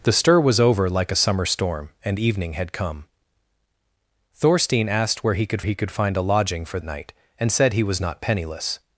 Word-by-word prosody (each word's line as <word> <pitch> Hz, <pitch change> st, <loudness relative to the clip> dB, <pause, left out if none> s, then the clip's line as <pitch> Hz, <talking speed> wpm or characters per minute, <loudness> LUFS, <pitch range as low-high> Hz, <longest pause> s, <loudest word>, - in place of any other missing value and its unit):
The -, -, +3 dB
stir 170 Hz, +1 st, +6 dB
was 130 Hz, -7 st, +4 dB
over 115 Hz, -6 st, +4 dB
like 90 Hz, 0 st, -2 dB
a 95 Hz, -, +3 dB
summer 95 Hz, -4 st, +1 dB
storm, 85 Hz, -5 st, -2 dB
and 100 Hz, -3 st, -3 dB
evening 100 Hz, -7 st, -2 dB
had 90 Hz, +2 st, -6 dB
come. 80 Hz, -7 st, -7 dB, 1.3 s
Thorstein 150 Hz, -, +2 dB
asked 110 Hz, +1 st, 0 dB
where 110 Hz, -2 st, +1 dB
he 110 Hz, +3 st, -1 dB
could 110 Hz, +1 st, -5 dB
he 105 Hz, -, -2 dB
could 105 Hz, +2 st, -5 dB
find 100 Hz, -4 st, -2 dB
a 95 Hz, -, 0 dB
lodging 95 Hz, -3 st, 0 dB
for 95 Hz, -, -7 dB
night, 75 Hz, -2 st, -11 dB, 0.3 s
and 115 Hz, -1 st, 0 dB
said 130 Hz, +2 st, +4 dB
he 115 Hz, +2 st, +1 dB
was 100 Hz, -3 st, -2 dB
not 85 Hz, -4 st, -6 dB
penniless. 85 Hz, -9 st, -3 dB
100 Hz, 200 wpm, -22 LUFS, 90-110 Hz, 1.3 s, stir